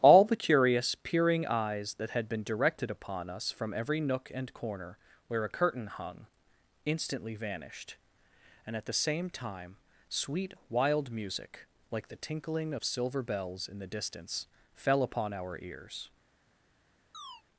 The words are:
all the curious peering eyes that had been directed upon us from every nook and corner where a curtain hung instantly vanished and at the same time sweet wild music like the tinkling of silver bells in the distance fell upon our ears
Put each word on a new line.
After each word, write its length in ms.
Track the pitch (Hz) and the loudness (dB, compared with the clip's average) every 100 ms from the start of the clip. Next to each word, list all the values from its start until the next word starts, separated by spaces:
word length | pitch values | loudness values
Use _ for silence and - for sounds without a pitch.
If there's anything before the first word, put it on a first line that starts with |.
all 220 | 135 180 | 12 12
the 100 | 214 | 10
curious 600 | 226 - 147 127 123 - | 2 4 6 8 4 0
peering 500 | - - 170 170 165 | -6 0 2 4 2
eyes 500 | 160 117 107 104 104 - | 2 0 0 -2 -6 -6
that 120 | 110 | -2
had 180 | 123 113 | -2 -2
been 140 | 113 | -4
directed 460 | 104 110 147 - 113 | -2 2 2 0 -6
upon 400 | 104 - 95 90 | -6 -6 -6 -6
us 240 | 95 - | -6 -8
from 200 | - 110 | -6 -4
every 260 | 92 117 156 | -4 -2 0
nook 320 | 147 131 - | 0 -2 -4
and 200 | 131 131 | -8 -8
corner 440 | - 117 98 87 98 _ - _ | -6 -6 -6 -8 -14 _ -20 _
where 160 | 117 | -2
a 60 | 107 | -2
curtain 380 | - 175 123 104 | 2 0 0 -8
hung 400 | - 90 - 113 _ _ _ _ _ | -8 -10 -10 -18 _ _ _ _ _
instantly 500 | - 160 - 135 113 | -4 -2 -4 -6 -6
vanished 640 | 107 107 90 69 - - - _ _ _ _ - - | -6 -6 -6 -10 -14 -16 -18 _ _ _ _ -20 -14
and 120 | - 113 | -6 -6
at 80 | |
the 80 | - | -2
same 360 | 110 - 156 180 | -2 0 -2 -4
time 460 | - 117 92 90 98 _ _ _ | -6 -8 -6 -10 -16 _ _ _
sweet 460 | - - 160 190 - _ | -6 -4 -4 -4 -10 _
wild 420 | 113 139 151 135 | 2 2 2 0
music 500 | 113 101 - - - - _ _ | -6 -6 -8 -10 -18 -20 _ _
like 200 | 110 - | -6 -6
the 60 | - | -14
tinkling 600 | - 156 160 160 160 | -8 -6 -4 -4 -2
of 100 | 131 | -4
silver 400 | - - 127 135 | -4 -2 0 -2
bells 460 | 117 101 92 92 - | -2 -2 -2 -6 -8
in 80 | 101 | -8
the 80 | 95 | -6
distance 600 | 107 - 87 85 - - _ _ | -6 -6 -8 -8 -8 -8 _ _
fell 280 | - 135 139 | -4 2 2
upon 320 | 127 - 104 | 2 0 -2
our 240 | 98 92 90 | -4 -6 -8
ears 480 | 90 67 95 - - _ _ _ _ _ _ _ _ _ _ 1077 1077 932 _ | -10 -12 -12 -14 -14 _ _ _ _ _ _ _ _ _ _ -18 -16 -18 _